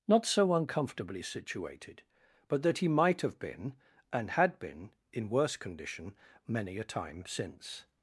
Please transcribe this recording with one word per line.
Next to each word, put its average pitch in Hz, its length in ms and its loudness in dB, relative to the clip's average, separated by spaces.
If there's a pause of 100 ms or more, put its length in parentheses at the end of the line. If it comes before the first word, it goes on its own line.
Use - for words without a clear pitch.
Not 220 180 8
so 190 280 4
uncomfortably 123 680 0
situated - 800 -10 (480)
but 143 120 0
that 165 160 4
he 180 100 2
might 165 320 4
have - 180 -2
been, 95 380 -8 (340)
and 113 200 -2
had 180 280 2
been, 80 320 -10 (220)
in 110 160 -4
worse 139 260 2
condition 85 600 -10 (320)
many 104 320 -4
a 110 40 -6
time 85 440 -8
since. - 580 -10 (180)